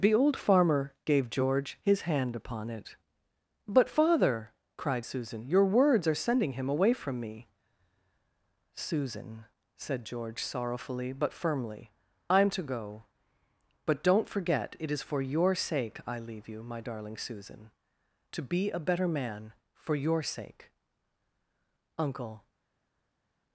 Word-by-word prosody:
The 210 +2 +6
old 275 +5 +5
farmer 155 - +4
gave 140 -5 +3
George 135 +3 0
his 200 -1 +4
hand 135 -7 0
upon 115 -1 -7
it. 110 -2 -10 0.7
"But, 250 +5 +6
father," 290 - +3 0.2
cried 125 -5 -2
Susan, 120 -1 -7
"your 195 +4 +6
words 230 - +5
are 155 -1 +1
sending 235 - +2
him 130 +1 -4
away 185 +12 +4
from 135 - -5
me." 110 0 -9 1.2
"Susan!" 115 -7 -5 0.3
said 130 -5 -5
George 115 0 -6
sorrowfully 125 0 -4
but 140 +2 -2
firmly, 120 -10 -4 0.4
"I 190 +1 +8
am 200 - +6
to 190 -2 -3
go, 110 -6 -7 0.8
but 155 +1 0
don't 190 +5 +5
forget 170 - -1
it 155 -2 -4
is 145 - -2
for 145 -2 -3
your 165 +8 +2
sake 135 -11 -2
I 120 -1 -5
leave 115 -2 -11
you, 110 0 -10
my 120 0 -8
darling 110 -2 -8
Susan 105 -1 -10 0.6
to - - -5
be 180 +9 -1
a 175 - -3
better 180 +2 +1
man 110 -8 -4 0.2
for 155 -2 -2
your 160 +3 +1
sake. - - -8 1.3
Uncle 125 -9 -5
135 Hz, 140 wpm, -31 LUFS, 115-175 Hz, 1.3 s, I